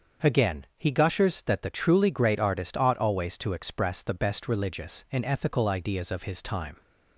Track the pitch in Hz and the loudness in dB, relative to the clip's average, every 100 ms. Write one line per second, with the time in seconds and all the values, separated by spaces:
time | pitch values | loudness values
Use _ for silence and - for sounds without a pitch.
0 | _ _ 151 131 104 76 - _ 151 131 | _ _ 2 4 2 -2 -12 _ 0 4
1 | 156 - 190 - - 101 95 - - 180 | 2 4 2 2 -2 -2 -2 -2 2 4
2 | 202 131 117 107 104 92 90 143 131 - | 4 4 2 4 0 0 -4 2 2 2
3 | 110 95 85 - 110 87 - - 92 90 | 0 0 -2 -4 -4 -4 -6 -2 -2 0
4 | - 90 104 - - 110 98 - - - | -4 -2 -2 -2 -2 -2 -2 -6 -6 -8
5 | - 131 117 139 - - 107 95 95 95 | -4 -4 -2 -2 -2 0 0 0 -2 -4
6 | 87 92 - 92 - 98 78 73 _ _ | -4 -6 -6 -8 -4 -6 -6 -12 _ _
7 | _ | _